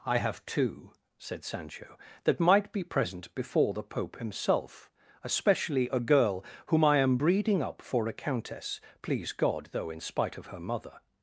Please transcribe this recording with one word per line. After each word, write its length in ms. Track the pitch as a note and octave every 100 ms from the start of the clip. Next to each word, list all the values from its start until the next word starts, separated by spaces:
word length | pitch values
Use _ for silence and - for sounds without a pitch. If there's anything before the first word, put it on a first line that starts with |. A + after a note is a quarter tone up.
"I 120 | - A#2+
have 280 | A2 -
two," 480 | - - B2 C#2+ - _ _ _
said 260 | - E2+
Sancho, 540 | - G2 D#2 - - - - -
"that 160 | - C3+
might 320 | E3+ G3+ G3+
be 120 | G3+
present 500 | F3 C#3+ F2+ F2+ -
before 380 | - B2+ E3+ A#2+
the 100 | G2
Pope 340 | G#2 B2+ F2 -
himself, 720 | A2+ - - D3 C2 - - _ _ _
especially 640 | - - - F#3 - C3+ B2
a 100 | B2+
girl 440 | A#2 C#3+ A2+ F#2 - - -
whom 160 | D#3+
I 140 | D3+ D3
am 200 | C3+
breeding 460 | B2 D3+ F#3+ A3 G3
up 200 | G#2+ -
for 260 | - B2 A2
a 60 |
countess, 680 | - - B2 - - - - - _
please 320 | - B2+ E2+
God, 360 | - C#3+ D#2 -
though 160 | A#2 E2+
in 100 | D#2+
spite 380 | - - G#2 -
of 100 | -
her 120 | F2+
mother." 420 | F2+ A#2 D2 - _ _